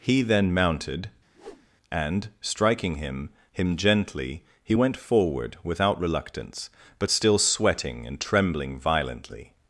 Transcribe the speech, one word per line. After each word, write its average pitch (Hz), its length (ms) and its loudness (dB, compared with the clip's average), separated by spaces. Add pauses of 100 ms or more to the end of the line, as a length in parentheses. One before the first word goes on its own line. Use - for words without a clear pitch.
He 127 200 4
then 104 280 4
mounted, 87 600 0 (800)
and, 85 400 -2 (100)
striking 104 560 0
him 71 320 -8 (240)
him 90 240 0
gently, 85 680 0 (220)
he 110 100 0
went 123 280 2
forward 76 640 0
without 95 360 0
reluctance, 80 680 -6 (300)
but 101 120 -2
still 104 300 4
sweating 76 640 0
and 67 140 -8
trembling 76 580 0
violently. 64 760 -2 (160)